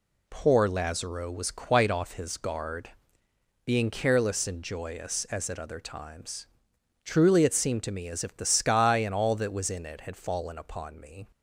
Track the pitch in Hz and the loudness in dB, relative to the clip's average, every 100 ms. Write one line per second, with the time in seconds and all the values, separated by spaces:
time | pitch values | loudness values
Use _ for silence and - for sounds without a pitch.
0 | _ _ _ - 151 123 107 92 85 85 | _ _ _ 0 6 6 6 2 -2 -2
1 | 90 85 87 90 - - - 123 107 87 | -6 -6 -8 -6 -8 -8 4 4 6 2
2 | 87 - 85 - 95 80 78 82 - - | -4 -8 -10 -6 -6 -6 -6 -8 -12 -20
3 | _ _ _ _ _ _ - 120 113 - | _ _ _ _ _ _ 0 0 0 0
4 | 139 127 110 - - 85 85 87 82 82 | 4 4 4 -2 -4 -6 -8 -8 -8 -10
5 | 82 - - 101 - 82 80 82 - 76 | -6 -6 -4 -6 -4 -8 -8 -12 -12 -14
6 | 76 80 - - - _ _ _ _ _ | -14 -14 -14 -14 -14 _ _ _ _ _
7 | - 160 170 185 147 - 139 117 110 98 | 0 4 6 8 6 4 0 -2 -4 -8
8 | 87 85 98 - - - - 113 113 117 | -8 -8 -8 -6 0 2 4 4 6 4
9 | 107 95 110 107 104 98 92 90 80 76 | 2 0 0 0 -2 -4 -4 -6 -10 -12
10 | - 92 - 90 85 78 - - 76 80 | -14 -10 -6 -4 -4 -10 -12 -12 -12 -14
11 | 76 85 101 _ | -18 -18 -18 _